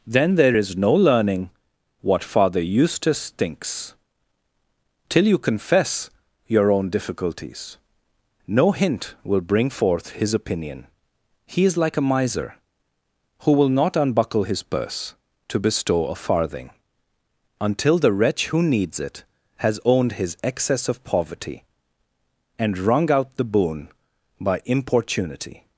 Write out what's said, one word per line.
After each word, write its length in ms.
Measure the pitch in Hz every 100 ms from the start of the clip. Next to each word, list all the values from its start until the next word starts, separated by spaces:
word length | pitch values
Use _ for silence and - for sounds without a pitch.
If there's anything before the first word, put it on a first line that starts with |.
Then 300 | - 123 160
there 220 | 185 135
is 220 | 113 98 92
no 160 | 101
learning 580 | 165 175 120 101 95 92 _ _ _ _ _
what 220 | 95 90
Father 380 | - 110 95 90
Eustace 680 | 85 107 160 - 160 147 -
thinks 640 | - 87 76 - - - _ _ _ _ _ _ _ _ _ _ _ _
till 180 | 170 214
you 100 | 185
confess 720 | - 107 - 185 151 - - _ _ _ _
your 240 | 110 101
own 180 | 98 95
difficulties 880 | 101 - 90 90 78 57 - - - _ _ _ _ _ _ -
No 240 | 110 180
hint 440 | - 196 120 - -
will 160 | 104 98
bring 280 | 87 104 131
forth 420 | - 101 85 -
his 220 | - 104
opinion 540 | 110 - 87 78 65 64 _ _ _ _ _
he 200 | _ -
is 140 | 190 170
like 180 | 160 156
a 40 |
miser, 560 | 135 131 127 95 62 - _ _ _ _ _ _ _ _
who 140 | -
will 160 | 143 139
not 280 | 131 170 170
unbuckle 460 | 139 117 110 110
his 220 | 98 98
purse 520 | - 67 55 - - _ _ _ -
to 140 | 113
bestow 480 | 107 - - 85 76
a 80 |
farthing, 560 | 82 - 90 82 67 64 _ _ _ _ _ _ _ _ _
until 380 | 104 101 143 170
the 160 | 139
wretch 320 | 98 120 - -
who 160 | 160
needs 360 | 170 117 87 -
it 260 | 71 - _ _ _ _
has 220 | 110 104
owned 280 | 120 127 123
his 260 | 120 92 -
excess 460 | 127 - - 135 -
of 160 | 120
poverty, 600 | - 92 78 76 - 67 _ _ _ _ _ _ _ _ _ -
and 200 | 110 92
wrung 320 | 95 131 165
out 260 | 139 131 -
the 80 |
boon 460 | 120 104 85 78 78 _ _ _ _ _
by 220 | 98 90
importunity. 1000 | - 131 131 123 - - 87 67 - - _